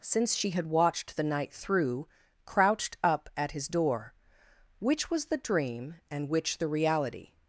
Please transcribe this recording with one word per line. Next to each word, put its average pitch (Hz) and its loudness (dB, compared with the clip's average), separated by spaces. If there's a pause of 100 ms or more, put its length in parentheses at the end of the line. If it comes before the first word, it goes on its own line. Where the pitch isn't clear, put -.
since 226 0
she - -2
had 165 -2
watched 165 2
the 156 0
night 147 -2
through, 147 0 (380)
crouched 208 2
up 165 2
at 147 -2
his 143 -6
door. 139 0 (680)
Which 285 0
was 330 -2
the 302 -2
dream 143 -4 (140)
and 143 -4
which 160 0
the 160 -4
reality? 151 0 (140)